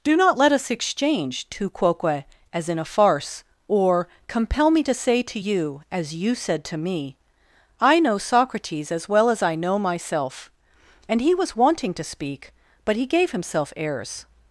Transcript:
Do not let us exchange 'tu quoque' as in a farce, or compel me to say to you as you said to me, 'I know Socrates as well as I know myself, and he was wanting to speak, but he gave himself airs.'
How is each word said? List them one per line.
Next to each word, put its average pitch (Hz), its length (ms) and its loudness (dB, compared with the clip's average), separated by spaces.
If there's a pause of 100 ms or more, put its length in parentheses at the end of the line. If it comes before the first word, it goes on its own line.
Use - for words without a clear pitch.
Do 302 140 2
not 370 200 4
let 285 140 6
us 269 200 -2
exchange 220 760 -4
'tu 196 200 -6
quoque' 165 560 0 (260)
as 170 160 -6
in 165 120 -2
a 156 60 -6
farce, - 580 2 (240)
or 185 400 2 (200)
compel 277 440 2
me 320 120 4
to 269 100 0
say 247 300 2
to 233 160 -8
you 170 540 -2
as 165 240 -6
you 208 200 0
said 160 300 -4
to 165 120 -8
me, 156 400 -6 (640)
'I 294 200 6
know 226 180 2
Socrates 220 720 -2
as 165 180 -6
well 214 220 4
as 220 100 -2
I 170 140 0
know 180 240 -2
myself, 170 720 -4 (580)
and 226 120 0
he 311 120 2
was 359 240 -2
wanting 247 380 2
to 160 80 -8
speak, - 500 -10 (320)
but 214 120 0
he 233 100 -2
gave 349 240 2
himself 165 440 -4
airs.' 147 520 -8 (240)